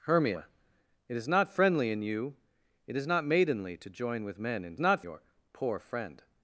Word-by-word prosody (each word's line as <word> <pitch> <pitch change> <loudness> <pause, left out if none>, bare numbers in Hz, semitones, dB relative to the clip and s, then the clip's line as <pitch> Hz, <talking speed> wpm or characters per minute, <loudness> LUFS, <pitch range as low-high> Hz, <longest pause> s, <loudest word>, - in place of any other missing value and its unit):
Hermia, 160 -1 +3 0.6
it 120 - -6
is 120 +2 -5
not 195 +4 +4
friendly 180 - +5
in 105 -1 -3
you, 110 +6 -4 0.5
it - - -8
is 140 0 -2
not 175 +1 +2
maidenly 145 - +2
to 100 - -15
join 120 +4 -4
with 100 0 -9
men 110 -4 -3
in 85 -1 -13
not - - +4
your - - -13 0.3
poor - - -3
friend." - - -8
120 Hz, 185 wpm, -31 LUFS, 105-165 Hz, 0.6 s, friendly